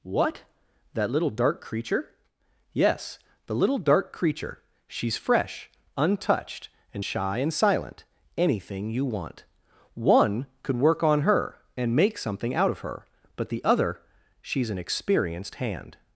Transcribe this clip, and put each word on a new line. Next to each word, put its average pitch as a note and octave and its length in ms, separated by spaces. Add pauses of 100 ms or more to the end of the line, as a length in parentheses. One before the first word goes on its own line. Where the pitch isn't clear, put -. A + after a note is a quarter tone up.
"What? C3+ 420 (500)
That G#2+ 160
little D3+ 180
dark A#2+ 320
creature?" F#3 540 (560)
"Yes, - 480 (260)
the - 80
little G3+ 240
dark D#3+ 340
creature - 520 (240)
she's - 280
fresh, - 540 (260)
untouched - 760 (220)
and G2 140
shy G2 360
and D3 140
silent, C3 520 (320)
anything G#2+ 540
you B2+ 140
want... G2+ 380 (520)
one B2+ 520 (160)
could B2 160
work D#3 240
on D3+ 200
her D#3 380 (160)
and A#2+ 200
make G#3 200
something A#2 380
out F3+ 160
of F#2+ 120
her G#1 260 (300)
but A#2 120
the - 160
other D#3+ 380 (360)
she's B2 300
an G2+ 80
experienced F#2 760
hand." F#2+ 420 (180)